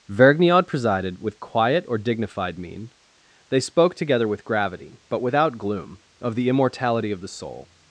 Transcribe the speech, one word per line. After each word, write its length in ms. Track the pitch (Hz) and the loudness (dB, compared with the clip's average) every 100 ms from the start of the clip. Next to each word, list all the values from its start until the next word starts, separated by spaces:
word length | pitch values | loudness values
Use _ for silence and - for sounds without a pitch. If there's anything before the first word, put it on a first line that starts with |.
| - | -6
Vergniaud 580 | 101 131 151 175 175 180 | 6 6 8 4 4 2
presided 540 | 147 117 95 95 90 | -2 0 0 -2 -6
with 180 | 107 - | -10 -10
quiet 460 | - 117 113 160 175 | -4 0 2 0 -2
or 100 | 113 | -4
dignified 600 | 107 113 113 - 90 87 | -2 -2 -4 -4 -6 -8
mien. 340 | 87 87 113 _ _ _ _ _ _ | -14 -14 -16 _ _ _ _ _ _
They 100 | 135 | -2
spoke 360 | - - 175 | 0 2 2
together 320 | - 151 123 110 | 0 -2 0 0
with 180 | 101 | -2
gravity, 540 | - 107 98 87 78 - _ | -2 -2 -2 -6 -18 -20 _
but 120 | 113 | -4
without 360 | 123 143 160 120 | 0 0 0 -2
gloom, 420 | 101 101 71 - _ _ | -6 -6 -8 -20 _ _
of 140 | 123 | -6
the 120 | 113 123 | -2 0
immortality 640 | 135 127 - 123 117 107 | 2 0 0 -2 -2 -2
of 100 | 95 | -6
the 60 | 92 | -10
soul. 420 | - 73 62 73 _ _ | -12 -14 -14 -18 _ _